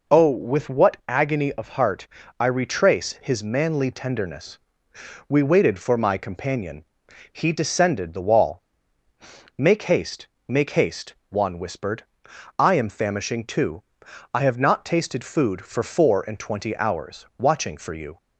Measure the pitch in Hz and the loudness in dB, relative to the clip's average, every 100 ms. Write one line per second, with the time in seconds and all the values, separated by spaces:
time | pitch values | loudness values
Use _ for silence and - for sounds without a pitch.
0 | _ 156 160 113 107 147 - 135 190 - | _ 6 6 2 -2 -4 -2 4 4 4
1 | - 127 151 151 143 - 110 - 117 90 | -4 -2 0 0 -2 -4 -10 0 0 0
2 | - - - _ 127 127 123 - 196 104 | -12 -20 -20 _ -2 0 -4 2 4 4
3 | - - - 117 104 127 160 151 131 - | -2 -10 -4 -4 -2 -2 -2 0 -2 -4
4 | 131 120 92 71 - - _ _ _ - | -6 -4 -6 -8 -16 -20 _ _ _ -20
5 | - - _ 143 139 180 156 95 - 120 | -20 -20 _ 2 4 4 4 0 0 0
6 | 107 98 - 90 135 135 87 73 _ _ | 2 -2 -6 -8 -4 -4 -6 -10 _ _
7 | _ - - - 160 160 147 - 180 120 | _ -20 -20 -4 -2 -2 -2 2 2 2
8 | 87 92 92 110 80 - _ _ _ _ | -4 -4 4 4 4 -2 _ _ _ _
9 | _ _ - - - - 147 214 - 156 | _ _ -20 -20 -18 0 2 2 2 0
10 | 80 - - _ - 131 147 - 98 - | 0 -14 -20 _ -2 -2 0 0 0 -2
11 | - _ _ 98 98 87 90 - 98 113 | -16 _ _ -2 -2 -4 -10 -6 -6 -6
12 | _ _ - - - - 160 175 110 - | _ _ -20 -20 -10 0 2 2 0 -2
13 | 107 101 - 117 113 - 110 87 _ _ | -4 -2 -4 -6 -4 -2 -2 -4 _ _
14 | - - - 123 135 120 139 208 - 170 | -20 -20 -6 0 0 2 2 2 0 -2
15 | - 131 - - 123 92 - - 110 - | -2 -8 -4 0 0 -2 -6 -4 -2 2
16 | 151 98 - 107 - 104 113 - 107 85 | 4 4 -2 -10 -8 -6 -4 -2 -2 -2
17 | 64 - - - 127 156 104 76 - 80 | -8 -18 -20 -2 0 0 -4 -8 -10 -10
18 | 76 - _ | -10 -14 _